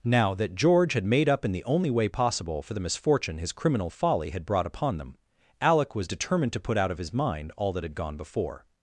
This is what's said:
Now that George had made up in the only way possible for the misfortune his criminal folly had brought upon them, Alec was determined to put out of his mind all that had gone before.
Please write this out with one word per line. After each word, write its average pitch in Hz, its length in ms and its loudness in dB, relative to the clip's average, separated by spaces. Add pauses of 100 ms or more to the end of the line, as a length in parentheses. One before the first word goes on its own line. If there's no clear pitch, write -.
Now 120 320 2
that 92 200 -2
George 175 380 4
had 110 120 0
made 139 240 4
up 139 160 0
in 107 60 0
the 90 120 -2
only 156 280 0
way 113 180 2
possible 82 520 -2
for - 120 -10
the 104 60 -4
misfortune 90 580 0
his 85 140 -6
criminal 110 380 0
folly 87 420 0
had 82 140 -8
brought 92 200 2
upon 104 320 -2
them, 67 180 -10 (460)
Alec 151 320 4
was 98 140 -4
determined 143 480 -2
to 110 80 -6
put 110 160 -2
out 95 140 2
of 87 80 -6
his 85 140 -8
mind 90 440 -2
all 101 160 -2
that 87 100 -4
had 78 120 -10
gone 76 220 -6
before. - 480 -6 (180)